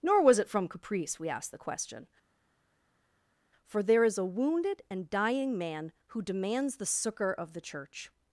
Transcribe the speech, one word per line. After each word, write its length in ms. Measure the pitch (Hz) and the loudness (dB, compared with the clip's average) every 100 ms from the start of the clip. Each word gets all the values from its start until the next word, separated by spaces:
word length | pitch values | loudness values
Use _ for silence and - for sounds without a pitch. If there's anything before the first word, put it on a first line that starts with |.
Nor 200 | 330 415 | 4 6
was 160 | 285 220 | 8 6
it 100 | - | 2
from 180 | 208 180 | -2 -2
caprice 520 | - - 202 151 - | -8 -6 -4 -4 -6
we 100 | 160 | -6
asked 220 | 120 - | -6 -8
the 60 | - | -10
question, 500 | - 120 - 113 156 _ _ _ _ _ _ _ _ _ _ _ _ _ _ _ _ | -8 -8 -10 -12 -16 _ _ _ _ _ _ _ _ _ _ _ _ _ _ _ _
for 160 | 208 | -2
there 220 | 196 226 | 4 6
is 140 | 226 208 | 6 2
a 80 | 185 | -2
wounded 560 | 185 277 339 381 403 - | 0 2 2 0 -4 -6
and 200 | 190 170 | -8 -4
dying 480 | 202 220 262 269 214 | 0 0 0 0 -2
man 340 | 170 156 160 _ _ | -4 -6 -10 _ _
who 140 | 226 | -8
demands 540 | 196 190 190 247 277 - | -4 -4 -2 -2 -2 -4
the 100 | 208 | -4
succor 460 | - 226 214 196 | -2 -4 -2 -2
of 220 | - 165 | -2 -8
the 80 | 165 | -12
church. 500 | - 147 - - - _ _ | -12 -14 -14 -16 -18 _ _